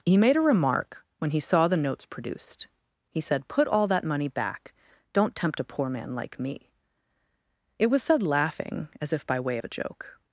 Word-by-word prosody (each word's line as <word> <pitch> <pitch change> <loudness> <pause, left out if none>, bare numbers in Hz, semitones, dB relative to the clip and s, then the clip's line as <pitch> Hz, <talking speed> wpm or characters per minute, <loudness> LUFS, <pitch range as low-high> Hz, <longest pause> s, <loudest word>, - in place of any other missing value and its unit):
He 180 +2 +7
made 240 +7 +7
a 315 - +5
remark 180 - +3 0.2
when 155 -2 -1
he 155 - +2
saw 165 +3 +4
the 185 +1 +2
notes 140 -4 -2
produced. - - -8 0.4
He 160 - -3
said, 140 -3 -2
"Put 295 +2 +3
all 210 0 +3
that 190 -2 +2
money 145 -2 -1
back 130 - -5 0.4
don't 200 +1 +3
tempt 165 -3 -1
a - - 0
poor 140 -2 -4
man 125 0 -6
like 120 - -8
me!" 135 +2 -7 1.1
It 220 - +5
was 275 +3 +3
said 315 -3 +4
laughing, 150 -1 -1
as 150 - -5
if 155 -3 -2
by 130 -1 0
way 125 -1 -2
of 115 - -5
a - - -8
joke. - - -9
155 Hz, 205 wpm, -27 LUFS, 135-200 Hz, 1.1 s, He